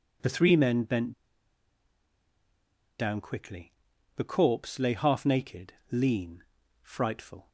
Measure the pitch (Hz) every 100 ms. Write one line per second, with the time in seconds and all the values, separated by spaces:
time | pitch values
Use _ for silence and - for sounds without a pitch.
0 | _ _ 135 - 175 170 131 120 110 120
1 | 120 - _ _ _ _ _ _ _ _
2 | _ _ _ _ _ _ _ _ _ -
3 | 110 104 - 110 - 92 85 _ _ _
4 | _ - - - 151 113 - - 127 117
5 | 147 131 139 135 135 90 92 _ _ 120
6 | 131 110 87 85 _ _ _ _ - -
7 | 117 - - 92 _